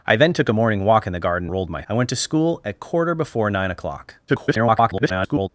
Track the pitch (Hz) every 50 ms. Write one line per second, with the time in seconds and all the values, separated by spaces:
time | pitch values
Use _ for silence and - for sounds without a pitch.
0 | _ - 110 113 147 170 170 - 143 - 110 107 113 113 107 98 98 104 113 110
1 | - 101 90 87 87 90 87 90 90 85 87 95 92 82 82 69 - - 104 120
2 | 123 123 127 - - - - 156 160 165 165 - - 107 98 _ - - - 170
3 | 165 170 170 160 151 - - 117 107 104 101 95 95 92 90 - - 82 71 -
4 | - - - _ _ - 139 - - - - 113 117 120 113 - 117 113 82 95
5 | - - 92 92 95 - 143 131 98 95